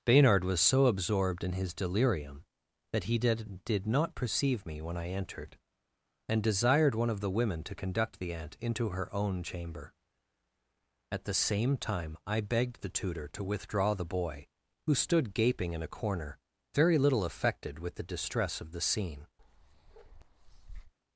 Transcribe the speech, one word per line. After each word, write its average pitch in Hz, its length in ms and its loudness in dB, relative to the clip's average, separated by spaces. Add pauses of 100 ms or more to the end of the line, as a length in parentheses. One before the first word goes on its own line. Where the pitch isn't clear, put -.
Baynard 120 400 8
was 92 160 0
so 135 280 6
absorbed 95 560 0
in 95 100 0
his 92 220 -2
delirium, 87 720 -2 (460)
that 104 120 0
he 117 160 0
did 113 440 -2
did 101 220 0
not 135 300 2
perceive 127 500 0
me 78 160 -6
when 85 160 -4
I 87 120 -4
entered, - 500 -6 (680)
and 110 140 0
desired 120 540 2
one 117 160 0
of 104 80 -2
the 98 100 -2
women 95 360 0
to - 100 -8
conduct 98 420 -2
the 87 160 -6
aunt 80 260 -8
into 117 300 -2
her 92 240 -4
own 101 300 0
chamber. 85 520 -8 (1200)
At - 140 -6
the 98 80 -2
same 117 420 2
time 85 400 -4 (100)
I 107 140 0
begged 120 420 -2
the 92 80 -4
tutor 80 380 -4
to - 160 -8
withdraw 101 500 0
the 90 120 -2
boy, 82 400 -4 (400)
who 151 80 4
stood 135 400 2
gaping 110 400 0
in 80 80 -2
a 82 60 -4
corner, 85 500 -4 (360)
very 160 240 4
little 131 280 4
affected 76 540 -2
with 87 160 -6
the 85 80 -6
distress 90 580 -2
of 80 100 -10
the 85 100 -6
scene. 78 460 -2 (1900)